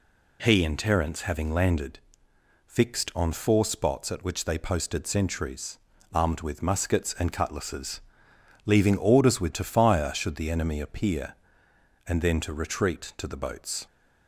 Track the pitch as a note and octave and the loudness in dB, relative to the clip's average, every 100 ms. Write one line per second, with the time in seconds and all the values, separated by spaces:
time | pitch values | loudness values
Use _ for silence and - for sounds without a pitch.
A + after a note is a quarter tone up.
0 | _ _ _ _ A#2+ G2+ D#2+ D2 A2 G2+ | _ _ _ _ 6 6 4 0 2 2
1 | D#2 D#2+ - D#2+ D#2 D#2+ F#2 E2 C#2 - | 2 -4 -6 -4 0 2 4 2 -2 -14
2 | _ _ _ _ _ _ _ - A#2+ - | _ _ _ _ _ _ _ 2 2 0
3 | - - E2+ D#2+ - A2 G#2 - D#2 C2+ | -6 -2 -2 0 2 2 2 0 -2 -2
4 | - - F2+ - - D#2+ - F2+ - E2 | -8 -6 -6 -4 -4 -4 -2 -4 -2 -6
5 | - G#2 F#2+ - C#2+ C2 - - _ _ | -2 -2 -2 -2 -8 -8 -14 -16 _ _
6 | _ E2 E2 D#2 D#2 C#2+ E2 F#2+ - G#2 | _ 0 0 -2 -6 -4 -2 -2 0 -2
7 | - - F2 - - D2 - C#2 C2+ - | -2 -4 -4 -2 -4 -4 -10 -10 -10 -12
8 | - _ _ _ _ _ - G#2 G2 G2 | -16 _ _ _ _ _ 2 4 6 4
9 | G2+ C3 C3 - F2 - - A2+ A2+ F2 | 6 6 6 2 -2 -4 0 4 4 4
10 | C#2+ - - D2+ D#2 E2 D#2+ D2+ D2 - | 0 -4 -6 -4 -2 0 -2 -4 -6 -4
11 | G#2+ D2+ B1+ - _ _ _ _ _ _ | -2 -2 -6 -14 _ _ _ _ _ _
12 | - E2+ E2+ D#2+ E2 D2+ D#2 - G2 D#2 | -2 0 2 0 -2 -6 -6 0 0 0
13 | - - C#2 C2+ C2+ A#1 - - - _ | -10 -12 -10 -8 -8 -8 -10 -10 -12 _
14 | _ _ | _ _